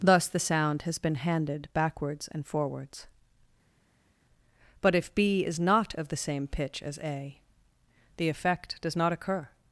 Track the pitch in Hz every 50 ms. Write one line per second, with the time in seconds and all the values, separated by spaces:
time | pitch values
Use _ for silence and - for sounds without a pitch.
0 | 185 185 185 175 - - - 175 - - 170 156 151 151 147 147 - 170 160 -
1 | - 165 156 127 135 170 170 160 156 147 143 151 143 - _ 156 156 160 - -
2 | 151 143 147 147 - - - 156 143 - - 151 147 135 135 131 135 - - -
3 | - - _ _ _ _ _ _ - _ _ _ _ _ _ _ _ _ _ _
4 | _ _ _ _ _ _ _ _ _ _ _ _ - - _ - - 190 180 175
5 | - - _ 208 208 202 196 190 - - 165 160 170 185 202 226 214 - - -
6 | 156 143 160 - - - 143 139 139 143 - - 143 135 - - - 147 143 -
7 | - 156 143 139 139 139 135 _ _ _ _ _ _ _ _ _ _ _ _ _
8 | _ _ _ - 170 160 147 - - 180 180 - - - - - - 165 - 165
9 | 165 170 170 165 - - 190 185 143 - _ _ _ _